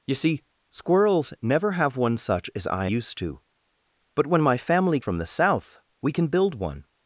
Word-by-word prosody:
You 135 - 0
see, 155 +2 +1 0.3
squirrels 180 -4 +2
never 155 - +1
have 145 -7 0
one 120 -2 +1
such 90 -6 -1
as - - -4
I 95 +1 -2
used 110 +4 -3
to, 80 -8 -7 0.7
but 150 - +2
when 170 -3 +3
my 130 -4 +4
family 170 +1 +2
from 90 -8 -4
the 85 - -5
South - - +1 0.2
we 140 +3 0
can 170 -2 +1
build 185 +4 +1
one. 75 - -8
135 Hz, 185 wpm, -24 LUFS, 110-170 Hz, 0.7 s, my